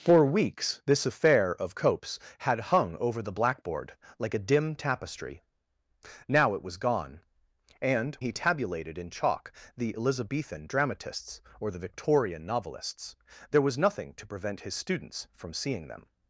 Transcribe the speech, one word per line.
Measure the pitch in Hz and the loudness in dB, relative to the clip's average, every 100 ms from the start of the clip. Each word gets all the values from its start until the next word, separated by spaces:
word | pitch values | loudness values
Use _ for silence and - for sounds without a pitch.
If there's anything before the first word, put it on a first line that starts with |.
For | - 170 | 10 8
weeks | 139 185 135 - - - - | 8 4 2 0 -6 -4 2
this | 139 | 2
affair | 131 - 160 131 92 | 2 2 6 6 4
of | 87 95 | 0 -6
Cope's | - 147 90 - - - - | 2 2 2 -6 -12 -14 -4
had | - 117 104 | -2 -2 2
hung | 180 101 82 | 2 2 -2
over | 120 113 | -2 -2
the | 104 | -6
blackboard | 95 117 131 90 76 65 - - - | 0 0 0 -6 -6 -8 -18 -20 -8
like | 113 | -4
a | 110 | -4
dim | 98 147 156 151 | 2 2 2 -4
tapestry. | 143 127 - - 65 73 _ _ _ _ _ _ - - - | -4 -4 -6 -10 -12 -12 _ _ _ _ _ _ -20 -18 2
Now | 143 131 | 4 4
it | 98 | 2
was | 92 90 | -6 -4
gone; | 123 110 71 71 _ _ _ _ _ _ | -2 -2 -4 -14 _ _ _ _ _ _
and | 131 127 131 - | 0 0 -2 -6
he | 127 | -8
tabulated | 104 170 160 107 85 80 80 | -2 0 0 -2 -4 -6 -10
in | 87 | -10
chalk | - 143 85 - - - | -2 -2 -2 -8 -20 -20
the | - 117 104 | -6 -6 0
Elizabethan | 120 131 107 143 - 78 78 | -2 -2 -4 -6 -6 -10 -4
dramatists | 131 143 98 - - - - - - | -2 0 -2 -8 -12 -14 -18 -20 -8
or | 107 | -6
the | 87 | -6
Victorian | 90 - - 147 107 82 | -10 -6 4 4 4 -4
novelists | 82 120 90 64 - - - - _ - - | -4 -4 -4 -10 -12 -12 -16 -18 _ -20 0
there | 147 | 2
was | 139 127 | 2 2
nothing | 196 156 73 | 0 0 -12
to | - - | -14 -12
prevent | 101 101 101 | -6 -4 -4
his | 101 | -8
students | - - 175 76 - - | -8 -4 -4 -4 -14 -16
from | _ 87 | _ -10
seeing | 80 143 110 73 | -6 -4 -4 -6
them. | 50 50 _ | -16 -18 _